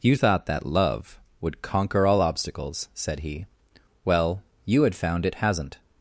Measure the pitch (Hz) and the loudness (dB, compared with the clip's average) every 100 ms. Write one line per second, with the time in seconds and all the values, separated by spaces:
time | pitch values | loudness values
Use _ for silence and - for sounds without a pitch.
0 | 120 139 113 92 - 76 - 82 90 57 | 4 4 4 2 0 -6 -2 0 2 -2
1 | - - _ _ 82 - - 98 98 98 | -8 -20 _ _ -8 -8 -4 -2 0 2
2 | 98 101 82 - - - 69 - - - | 4 4 2 -2 -8 -8 -10 -10 -14 -10
3 | - 76 78 73 95 _ _ - _ _ | -8 -6 -8 -10 -12 _ _ -20 _ _
4 | - 87 82 95 _ _ - 131 139 90 | 2 2 2 -2 _ _ 0 4 4 2
5 | 85 85 92 - 107 87 67 - _ _ | -2 0 -2 0 -2 0 -6 -12 _ _